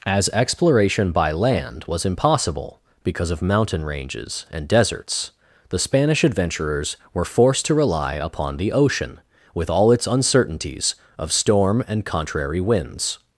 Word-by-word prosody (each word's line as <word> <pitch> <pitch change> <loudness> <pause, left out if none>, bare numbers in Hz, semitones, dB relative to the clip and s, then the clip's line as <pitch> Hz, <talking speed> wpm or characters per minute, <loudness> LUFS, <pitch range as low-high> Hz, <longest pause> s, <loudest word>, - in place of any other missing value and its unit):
As 95 -1 +2
exploration 110 - +2
by - - +1
land - - -1
was 85 +2 -4
impossible 90 -2 0 0.2
because 85 0 -3
of 85 - -5
mountain 100 -3 0
ranges 70 -3 -8
and 75 -3 -9
deserts, - - +1 0.4
the 90 - -2
Spanish 140 - +2
adventurers 80 -5 -1 0.2
were - - -2
forced 130 +3 +3
to 155 - +2
rely 80 - 0
upon 75 -2 -6
the 110 +4 -1
ocean, 140 -1 +1 0.4
with 85 -1 -4
all 105 +5 +5
its 120 0 +3
uncertainties 125 - +1 0.2
of - - -6
storm 100 +3 +3
and 105 -1 -3
contrary 75 +6 -4
winds. 95 - -1
95 Hz, 140 wpm, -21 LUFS, 80-120 Hz, 0.4 s, all